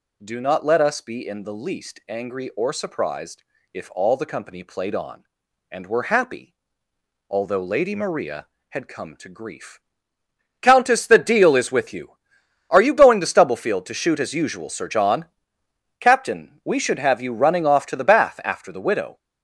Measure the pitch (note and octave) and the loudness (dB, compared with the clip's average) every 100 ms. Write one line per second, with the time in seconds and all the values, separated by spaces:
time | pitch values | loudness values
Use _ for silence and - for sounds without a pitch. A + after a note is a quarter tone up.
0 | _ _ G#2 A#2+ C3 D#3 C#3+ D#3+ D3 D3 | _ _ -12 -6 -2 0 2 2 2 -2
1 | - A#2 - G#2 G2 G#2 D3+ E3+ - - | -12 -10 -10 -10 -10 -12 -10 -10 -12 -20
2 | - A2+ B2 C3 B2+ - B2 D3+ F3+ - | -12 -12 -10 -12 -12 -4 -4 -4 -10 -4
3 | F2+ C#2+ E2+ - _ _ _ F#2 - - | -4 -4 -12 -18 _ _ _ -16 -12 -2
4 | G2+ C3 D3+ C3+ - F2+ G2 - F#2+ G2 | 0 0 -4 -8 -10 -18 -14 -8 -6 -6
5 | D2 A1+ _ _ _ _ _ F#2 F#2 A#2 | -8 -18 _ _ _ _ _ -16 -6 -6
6 | A#2+ A3+ B3 - C2 _ _ _ _ _ | -2 -4 -4 -14 -18 _ _ _ _ _
7 | _ _ _ G2+ F#2+ G2 F#2 A2+ F3+ G3+ | _ _ _ -4 -2 -4 -4 -4 -4 -6
8 | G#3 D#3 D#2 D2 - _ _ C#3 B2 - | -6 -6 -8 -12 -16 _ _ -14 -12 -16
9 | F2 - G2 F2+ A2 - - - _ _ | -16 -16 -20 -16 -16 -16 -20 -20 _ _
10 | _ _ _ _ _ _ B3 C4 B3+ A3+ | _ _ _ _ _ _ 6 6 6 -2
11 | - - - A3+ F3+ C3 A#2+ C3 - F2+ | 6 4 6 6 6 6 2 -2 -2 -14
12 | C#2+ _ _ _ _ _ _ F#3 B3 C#4+ | -14 _ _ _ _ _ _ 4 4 8
13 | C4+ A3 E3 - D3+ A#2 A#2 F#2+ - A2+ | 8 8 2 4 4 2 -2 -4 -6 -4
14 | E3+ D3 B2 D3 C3+ F#2+ D2 - F2+ A2 | -2 -2 -4 -4 -4 -6 -12 -10 -4 0
15 | G2+ C3 E3 _ _ _ _ _ _ _ | 0 0 -4 _ _ _ _ _ _ _
16 | B3 B3+ - F2+ D2+ _ - C4 - D#3+ | 4 4 0 -10 -12 _ -6 -4 -4 -2
17 | C#3 A#2 B2+ A2 C#3+ F3 D3+ C#3+ - D3 | 0 0 -2 0 0 2 2 2 0 -2
18 | C3+ G#3+ G#2 - - F#2 - F#2 A#2 F#3 | 4 4 4 -4 -8 -8 -10 -6 -4 -4
19 | C#2 - _ _ | -6 -14 _ _